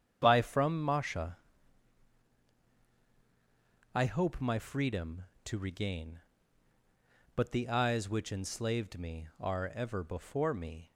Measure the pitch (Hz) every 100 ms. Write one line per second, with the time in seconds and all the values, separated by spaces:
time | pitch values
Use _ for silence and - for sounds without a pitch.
0 | _ _ 117 120 113 139 147 165 151 147
1 | - 87 82 85 _ _ - _ _ _
2 | - _ _ _ _ _ _ _ _ _
3 | _ _ _ _ _ _ _ _ _ 123
4 | 127 110 180 - 127 113 - 135 139 104
5 | 82 85 92 _ - 104 95 87 104 87
6 | 80 82 _ _ _ _ _ _ _ _
7 | _ _ _ - 120 120 113 120 120 117
8 | 98 110 101 98 95 - 113 117 101 85
9 | 85 80 78 - 95 92 92 - 120 98
10 | 82 90 - 139 156 113 82 80 82